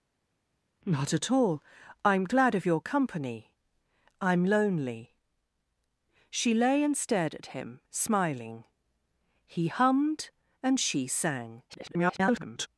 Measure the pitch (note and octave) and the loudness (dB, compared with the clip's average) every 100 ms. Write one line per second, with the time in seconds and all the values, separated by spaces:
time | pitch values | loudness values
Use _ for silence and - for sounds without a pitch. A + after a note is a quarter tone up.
0 | _ _ _ _ _ _ _ _ - C#3+ | _ _ _ _ _ _ _ _ -2 -2
1 | C#3+ E3 - C4 A3+ D3+ _ - - - | 0 -2 0 2 2 -2 _ -20 -20 -2
2 | G#3 F#3+ F#3 B3+ B3+ G3 F3 D#3+ - C#4+ | 2 2 2 2 2 2 0 0 0 0
3 | C4 E3 C3 A2+ - _ _ _ _ _ | 0 -2 -6 -8 -14 _ _ _ _ _
4 | _ _ F#3+ F3+ F3+ G#3 G#3 E3+ C3 A2+ | _ _ 2 2 4 4 2 0 -2 -8
5 | A#2 _ _ _ _ _ _ _ _ _ | -14 _ _ _ _ _ _ _ _ _
6 | _ _ _ - A#3+ A3+ A#3+ C#4+ D4 C#4 | _ _ _ -2 0 2 2 2 2 0
7 | - G#3 D#3 - - C3+ A#2 B2 _ - | 0 0 0 -4 -12 -12 -12 -14 _ -6
8 | - G#3 F3 B2+ A2+ A2+ - _ _ _ | 0 2 2 -2 -10 -14 -18 _ _ _
9 | _ _ _ _ _ - E3 - B3+ C4+ | _ _ _ _ _ -2 -2 2 4 4
10 | D4+ D#4 - _ _ _ C4 C4 - D3 | 0 -2 -10 _ _ _ -2 0 0 -2
11 | B2+ - E3+ C3 A#2 A2+ _ - - F3 | -2 -2 -2 -4 -8 -16 _ -18 -6 0
12 | F3 - F#3+ A#3+ G#2+ A#2 - | 0 2 0 0 -4 -10 -12